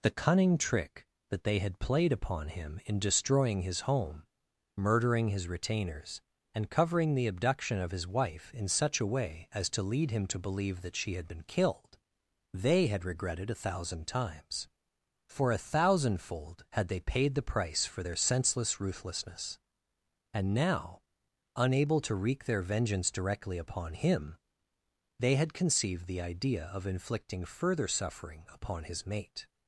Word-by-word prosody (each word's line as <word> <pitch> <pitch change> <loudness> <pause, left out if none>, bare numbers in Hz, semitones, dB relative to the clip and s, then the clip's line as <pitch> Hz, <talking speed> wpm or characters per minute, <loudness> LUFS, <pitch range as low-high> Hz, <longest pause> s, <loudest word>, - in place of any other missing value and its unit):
The - - +1
cunning 180 +2 +7
trick 115 - -1 0.2
that - - -4
they 105 -1 +2
had 95 -2 -3
played 155 +10 +3
upon 80 -5 -2
him 80 +2 -9
in 105 - -1
destroying 105 +2 +4
his 90 -1 -2
home, 85 - -1 0.5
murdering 115 +3 +3
his 100 -4 -2
retainers, 90 -3 -4 0.3
and 110 -2 -3
covering 165 -1 +4
the 125 -3 +2
abduction 120 +3 0
of 90 -3 -3
his 90 -2 -4
wife 130 +8 -2
in 110 -8 -6
such 150 - +3
a 115 - 0
way 100 -8 -3
as 100 -4 -1
to 110 - -1
lead 130 +11 0
him 110 -4 -1
to 95 +1 -3
believe 95 0 -4
that 90 -2 -10
she 100 - -1
had 90 -2 -7
been 80 -1 -12
killed, - - 0 0.5
they 170 - +4
had 100 -3 -2
regretted 90 +1 -4
a - - -7
thousand 85 -1 -5
times, 105 -12 -4 0.6
for 135 -3 +1
a 110 - +1
thousandfold 110 - +1
had 105 -4 0
they 95 - -3
paid 135 +9 +1
the 145 - +1
price 85 -9 +1
for 90 - -7
their 90 -2 -5
senseless 125 +1 +3
ruthlessness, 95 -2 -5 0.7
and 95 0 0
now, 165 - +1 0.6
unable 140 +5 +4
to 110 -5 -2
wreak 120 +8 -1
their 115 -6 +1
vengeance 100 -1 +1
directly 95 -1 -3
upon 85 0 -7
him, 75 +2 +1 0.8
they 125 +2 +5
had 155 +2 +2
conceived 100 - +2
the 90 -1 -4
idea 85 +2 -2
of 95 +1 -7
inflicting 95 0 -5
further 175 - -1
suffering 80 -1 -3
upon 80 -2 -8
his 85 0 -6
mate. 105 +1 -7
100 Hz, 160 wpm, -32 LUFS, 90-125 Hz, 0.8 s, cunning